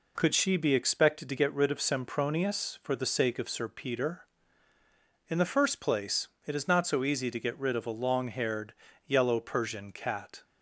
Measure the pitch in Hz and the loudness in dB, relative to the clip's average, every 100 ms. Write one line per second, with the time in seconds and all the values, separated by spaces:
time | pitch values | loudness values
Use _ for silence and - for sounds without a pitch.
0 | _ - 160 - 190 185 147 131 - - | _ 0 2 2 2 2 4 2 2 4
1 | 156 151 131 135 143 139 143 139 - 135 | 4 4 -8 0 0 2 0 0 -2 -2
2 | 123 - 143 160 196 - - - - 127 | -2 -2 0 0 -2 -4 -8 -10 -6 -2
3 | 135 - 127 120 113 - 113 - 131 117 | -2 2 0 0 -6 -6 -6 -6 -6 -2
4 | 147 175 - _ _ _ _ _ _ _ | -2 -4 -16 _ _ _ _ _ _ _
5 | _ _ _ 165 175 269 277 - - 107 | _ _ _ 0 2 2 2 0 0 0
6 | 101 - - _ - 147 139 180 170 139 | 0 -4 -6 _ -6 -4 2 2 4 0
7 | 135 139 123 110 120 - 135 117 117 110 | 0 0 -2 -2 -4 -2 -2 -2 -2 -2
8 | 127 127 127 123 113 107 107 _ - _ | 0 0 0 -2 -2 -2 -6 _ -20 _
9 | _ 135 127 117 - 135 110 107 101 - | _ 4 4 2 0 -2 -2 -6 -12 -8
10 | 127 104 98 - _ _ | -6 -6 -8 -20 _ _